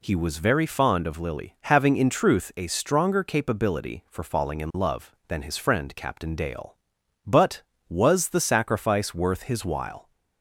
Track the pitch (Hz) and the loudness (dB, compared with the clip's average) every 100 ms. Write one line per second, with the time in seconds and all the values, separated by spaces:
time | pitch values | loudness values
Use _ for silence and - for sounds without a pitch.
0 | - 90 85 78 95 147 160 - 135 92 | 0 0 0 0 2 2 2 2 2 2
1 | 80 76 85 76 - _ - 143 143 135 | -2 -6 -6 -6 -10 _ 2 4 4 4
2 | 131 - 214 101 - - 87 - - 147 | 2 4 4 4 0 -10 -6 -6 0 0
3 | 185 196 180 151 139 107 110 76 65 57 | 2 0 -2 -2 -2 0 0 -2 -6 -12
4 | _ - 82 76 71 78 78 90 92 58 | _ -12 -2 -2 0 -2 -4 -2 -2 -2
5 | - _ _ 80 71 - - 104 69 - | -10 _ _ -8 -6 -4 0 0 -2 -10
6 | 64 - 80 80 76 60 - _ _ _ | -12 -8 -6 -4 -4 -6 -14 _ _ _
7 | _ _ 107 139 185 - _ _ _ 85 | _ _ 2 4 4 -2 _ _ _ 2
8 | 127 185 - 180 - 117 113 107 - 104 | 4 4 2 -2 2 2 2 -2 2 0
9 | 104 85 90 92 - 117 90 71 62 50 | 0 -2 0 0 -4 -4 -2 -4 -6 -12
10 | _ _ _ _ | _ _ _ _